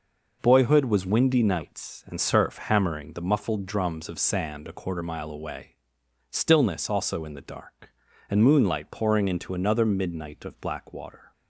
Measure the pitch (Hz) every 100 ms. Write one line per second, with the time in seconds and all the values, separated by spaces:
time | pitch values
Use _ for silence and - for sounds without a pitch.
0 | _ _ _ _ 117 131 120 151 135 104
1 | 92 113 131 127 107 87 73 - - -
2 | - 87 - 110 92 - - 107 95 78
3 | 73 87 87 104 - 107 92 104 90 80
4 | 76 82 - 98 78 76 80 - - 87
5 | 82 80 78 76 78 69 - _ _ _
6 | _ _ _ - - 160 117 76 - 101
7 | - 87 78 73 - 69 - _ - _
8 | _ _ _ 104 120 151 101 76 76 -
9 | 110 107 101 87 - 90 98 110 113 98
10 | 90 82 78 73 - - 87 73 - 73
11 | 71 - - _